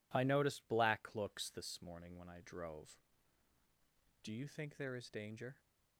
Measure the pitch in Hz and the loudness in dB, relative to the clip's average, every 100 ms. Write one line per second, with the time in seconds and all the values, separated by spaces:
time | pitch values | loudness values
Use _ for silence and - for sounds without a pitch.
0 | _ 131 131 139 143 - _ 113 113 107 | _ 4 6 6 4 0 _ 6 6 6
1 | - 110 98 - - - - - 87 85 | -2 -4 -4 -4 -8 -8 -8 -10 -10 -12
2 | 87 87 87 87 - 90 85 78 - - | -12 -14 -14 -14 -10 -6 -6 -8 -12 -20
3 | _ _ _ _ _ _ _ _ _ _ | _ _ _ _ _ _ _ _ _ _
4 | _ _ - 110 143 - 151 - 139 123 | _ _ -8 -6 -6 -6 -8 -4 -4 -4
5 | - 107 107 110 120 135 _ _ _ | -6 -6 -6 -8 -10 -12 _ _ _